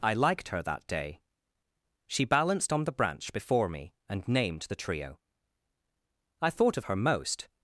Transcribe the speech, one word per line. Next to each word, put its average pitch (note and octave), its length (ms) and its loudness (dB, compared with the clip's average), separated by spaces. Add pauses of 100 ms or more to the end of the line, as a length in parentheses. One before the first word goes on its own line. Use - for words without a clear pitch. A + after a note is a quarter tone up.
I A2 120 2
liked D3+ 340 2
her F2 140 -2
that D2+ 240 -4
day D2+ 320 -4 (880)
she - 180 0
balanced D#3+ 480 2
on D3+ 100 2
the D#3 80 -2
branch G#2 420 -2
before A#2+ 360 0
me D#2 260 -8 (140)
and G2+ 200 -4
named G#2+ 400 0
the G2 80 -4
trio. C#2+ 440 -6 (1200)
I E3 100 2
thought A#3 280 4
of - 80 -4
her G2 120 -2
most. A2 520 0 (160)